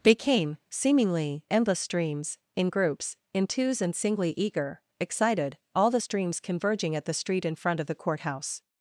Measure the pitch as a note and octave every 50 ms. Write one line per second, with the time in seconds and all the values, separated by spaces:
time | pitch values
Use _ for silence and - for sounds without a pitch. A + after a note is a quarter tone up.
0 | _ A3 A3+ A3+ - C#4+ C4+ A3 D#3+ D3 D3+ - _ _ - - - C4+ C#4+ C#4
1 | A3+ F#3+ F3 E3 D#3 D3 C#3+ D3+ _ _ F#3+ A3 A#3 G#3+ F3+ - - - - F3
2 | E3+ D#3 D3 D3 D3+ - - _ _ _ _ F#3 F3+ F#3 - G3 F#3+ D#3+ C#3 -
3 | - - - _ _ _ - F#3+ F#3+ F#3 - - B3+ C4 C4 - F#3 F3 E3+ -
4 | - G#3 G#3+ G3+ F3+ E3 - - G3 G#3 - D#3+ C#3+ C#3 D#3+ - _ _ _ _
5 | F3 - - - A3 A3+ A3+ F3+ D3 C#3 C#3+ _ _ _ _ F#3 G3+ A#3+ A#3+ A#3+
6 | - - - G3 F#3 F3 E3 - - - F3+ E3+ - G3+ A3 G3+ - D#3+ D#3 D3+
7 | - - D3+ - - - F#3+ F#3 - E3 E3 - - F3+ E3+ E3 D3+ D3 D#3 -
8 | - F3 D#3 D3 - D3+ C#3 C3+ - - - - _ _ _ _